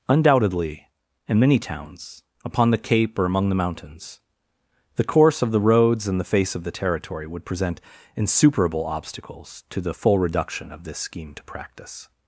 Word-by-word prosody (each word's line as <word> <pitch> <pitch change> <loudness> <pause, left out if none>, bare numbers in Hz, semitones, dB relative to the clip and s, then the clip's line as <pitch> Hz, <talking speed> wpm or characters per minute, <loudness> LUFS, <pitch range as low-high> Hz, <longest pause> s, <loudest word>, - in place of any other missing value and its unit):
Undoubtedly, 105 - +2 0.4
in 105 - +2
many 130 +1 +5
towns, - - -12 0.2
upon 115 -1 +2
the 115 - +3
Cape 110 0 0
or 95 - +1
among 95 +2 0
the 95 - 0
mountains, 85 -4 -6 0.8
the - - +1
course 155 -1 +4
of 120 -3 0
the 110 - +2
roads 115 0 +4
and 95 -1 -1
the 90 - -4
face 95 -2 0
of 85 - -8
the - - -6
territory 80 -1 -5
would 85 +2 -11
present 90 -2 -4 0.4
insuperable 95 - +3
obstacles - - -10
to - - -6
the - - -5
full 100 - +2
reduction 85 -3 -3
of 80 +3 -16
this 80 - -10
scheme 75 -3 -9
to - - -15
practice. - - -15
95 Hz, 170 wpm, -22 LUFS, 85-115 Hz, 0.8 s, many